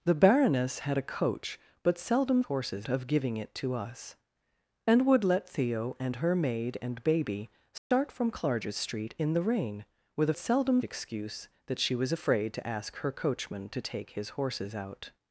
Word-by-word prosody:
The 175 -1 +4
Baroness 190 - +6
had 140 0 -1
a 135 - +1
coach, - - -2 0.2
but 175 +1 +3
seldom 250 +7 +3
horses 125 - -4
of 130 0 -1
giving 130 -5 +1
it 105 - -8
to 130 -2 -2
us: 120 0 -7 0.7
and 235 +3 +7
would 260 -6 +6
let 180 0 +2
Theo 120 -6 -2
and 130 -1 -3
her 170 +5 +2
maid 125 -7 -1
and 120 -1 -6
baby 125 -10 +1 0.2
start 265 +3 +1
from 240 -2 0
Clarges 120 - -2
Street 110 -1 -4
in 155 0 +1
the 170 - +3
rain, 170 - -1 0.3
with 155 +1 +2
a - - +5
seldom 255 +1 +3
excuse 105 -1 -7 0.2
that 130 - -4
she 125 - +3
was 130 +3 -1
afraid 110 -10 +1
to - - -7
ask 110 -2 -5
her 140 - -2
coachman 120 -9 -4
to - - -5
take - - -7
his 105 0 -6
horses 120 -6 -4
out. 100 -1 -9
130 Hz, 180 wpm, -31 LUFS, 115-175 Hz, 0.7 s, and